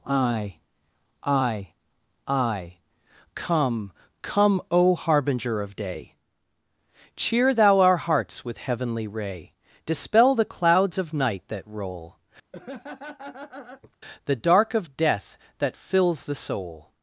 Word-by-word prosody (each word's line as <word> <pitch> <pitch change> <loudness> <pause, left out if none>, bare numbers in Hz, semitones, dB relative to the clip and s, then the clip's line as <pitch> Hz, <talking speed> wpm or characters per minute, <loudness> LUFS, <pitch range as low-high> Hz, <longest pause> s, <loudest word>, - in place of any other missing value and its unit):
I 120 -9 -1 0.7
I 120 -10 -1 0.5
I 110 -10 -2 0.6
Come, 125 - -1 0.3
come, 205 -2 +3
O 180 +1 +5
Harbinger 130 -9 0
of 100 0 -9
day! 95 -4 -8 1.0
Cheer 250 +3 +2
Thou 205 -4 +6
our 185 -1 +6
hearts 160 -3 -2
with 120 -2 -8
heavenly 120 -3 -4
ray, 100 -5 -8 0.3
Dispel 225 - +4
the 225 -4 +2
clouds 180 +1 +2
of 170 -4 -4
night 125 - -1
that 105 -2 -8
roll, 90 -5 -9 2.1
The 140 - 0
dark 185 - +4
of 170 -12 -3
death 155 -11 0 0.2
that - - -2
fills 180 -4 0
the 145 - -4
soul. 85 - -7
135 Hz, 110 wpm, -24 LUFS, 105-175 Hz, 2.1 s, Thou